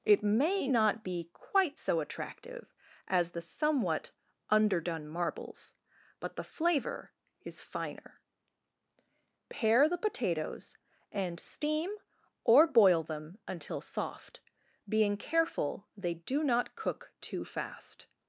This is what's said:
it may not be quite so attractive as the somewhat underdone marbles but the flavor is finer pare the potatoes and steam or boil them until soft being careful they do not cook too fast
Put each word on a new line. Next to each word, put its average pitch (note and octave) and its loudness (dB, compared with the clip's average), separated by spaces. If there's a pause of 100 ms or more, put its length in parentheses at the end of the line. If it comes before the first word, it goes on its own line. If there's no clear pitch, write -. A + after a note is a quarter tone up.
it G#3 4
may C#4 2
not A3 2
be F3 -4
quite - -2
so E3+ 0
attractive - -8 (400)
as F3 2
the E3+ -4
somewhat A#3 0 (380)
underdone F3 2
marbles - -4 (460)
but F3+ -6
the E3+ -4
flavor D4+ -2 (300)
is E3+ -6
finer - -8 (1300)
pare A#3+ 4
the F4 0
potatoes F#3+ -2 (340)
and F3+ -2
steam D4+ -2 (540)
or C#4 8
boil F#3 6
them D#3 -8 (100)
until E3 -6
soft - -8 (460)
being G#3 2
careful G3+ -2
they F3 -2
do C4 -2
not B3 0
cook - -6
too - -6
fast - -8 (200)